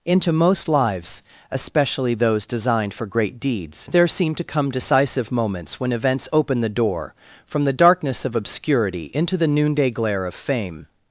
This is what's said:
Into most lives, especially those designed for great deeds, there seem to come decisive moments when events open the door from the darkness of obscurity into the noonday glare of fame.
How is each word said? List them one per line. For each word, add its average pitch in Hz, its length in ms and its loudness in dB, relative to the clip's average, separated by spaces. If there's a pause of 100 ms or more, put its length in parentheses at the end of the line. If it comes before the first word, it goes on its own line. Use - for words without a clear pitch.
Into 175 280 2
most 165 360 2
lives, 113 540 0 (300)
especially 131 640 0
those 110 320 2
designed 110 440 0
for 120 140 -8
great 107 340 -2
deeds, 101 520 -6
there 175 160 6
seem 160 260 -2
to 139 100 -6
come 139 280 -2
decisive 131 600 0
moments 104 480 -2
when 127 120 -2
events 127 420 -2
open 143 280 2
the 113 80 0
door 101 440 -2 (320)
from 147 200 -2
the 139 80 2
darkness 170 520 4
of 117 100 -4
obscurity 101 800 -2
into 170 240 0
the 160 100 2
noonday 147 440 2
glare 107 340 -2
of 90 80 -6
fame. 92 540 -4 (240)